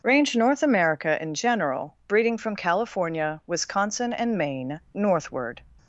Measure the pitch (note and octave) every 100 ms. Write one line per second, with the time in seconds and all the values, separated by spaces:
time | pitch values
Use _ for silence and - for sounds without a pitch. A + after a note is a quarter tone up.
0 | A3+ C4+ C#4+ A#3 A#3 C#4+ D4+ G#3 E3 D3+
1 | D#3+ D#3 D#3+ D3+ A#3+ A3+ D3+ C3 D3+ _
2 | - G#3 A#3 A3+ A3+ G3+ F3+ F3+ A#3 -
3 | E3+ D#3+ D#3 D#3 - F3 - G3 G#3 -
4 | A#3+ - A#3 G#3 C#3+ C3+ C3 D3+ _ F#3+
5 | G#3 E3+ - C3 A#2+ A#2+ - -